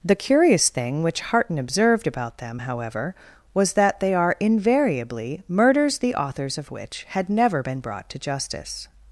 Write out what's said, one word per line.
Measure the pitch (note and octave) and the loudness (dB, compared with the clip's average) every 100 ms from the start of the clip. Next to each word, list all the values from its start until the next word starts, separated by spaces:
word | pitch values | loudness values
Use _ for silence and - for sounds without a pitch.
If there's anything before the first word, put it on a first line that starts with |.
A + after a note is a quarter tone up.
The | F3 | 2
curious | G3 - C#4 E4+ F3+ - | 0 4 6 6 6 2
thing | - A#2+ D3 | -2 -4 -2
which | E3 - | -2 -2
Harton | - A#3 - D#3+ | 0 0 0 -4
observed | B2 F#3+ A3+ A3+ D#3 | -2 2 2 2 0
about | B2+ A#2 - | -4 -8 -8
them, | A#2+ A#2+ | -10 -8
however, | B2 A#2+ A2+ G#2+ D3 - - - _ | -6 -6 -6 -6 -6 -10 -20 -20 _
was | F#3+ F#3+ | 0 2
that | - G3+ - | 4 2 2
they | F#3+ | 0
are | F3+ F3 - | 2 2 2
invariably | G#3+ A3 G3+ C4 C#4 C3+ A#2+ A#2 A#2 D#3+ - | 2 2 4 2 2 0 -4 -8 -8 -8 -4
murders | F3+ A#3+ C#4 D4 - | 4 4 4 2 0
the | B3 | -2
authors | - C#3 C#3 C#3 C#3+ | -2 -4 -4 -6 -6
of | C#3+ | -10
which | A2+ G#2 - - | -12 -12 -14 -6
had | G3 F#3 | -4 0
never | G#3 A#3+ D#3 | 2 2 2
been | C3 C3 | -2 -6
brought | A#2+ G2+ - | -6 -10 -10
to | C3+ | -10
justice. | - C#3 - - D2 - - _ - | -6 -6 -6 -10 -10 -14 -16 _ -20